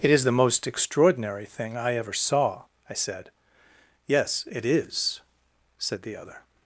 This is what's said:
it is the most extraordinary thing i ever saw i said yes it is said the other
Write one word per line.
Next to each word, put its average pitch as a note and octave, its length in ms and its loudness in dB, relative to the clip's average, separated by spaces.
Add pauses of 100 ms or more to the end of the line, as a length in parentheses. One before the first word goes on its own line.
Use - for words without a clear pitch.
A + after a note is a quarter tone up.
it D3 80 4
is C#3+ 140 6
the B2+ 80 4
most B2 340 4
extraordinary A#2+ 800 2
thing A2+ 320 -8
i A#2+ 180 -2
ever G#2 180 -4
saw C3 500 0 (260)
i A2 60 -12
said F#2 300 -6 (840)
yes C#3 440 0
it A2+ 140 -6
is - 560 -2 (560)
said - 240 -6
the G#2 160 -10
other - 220 -16 (260)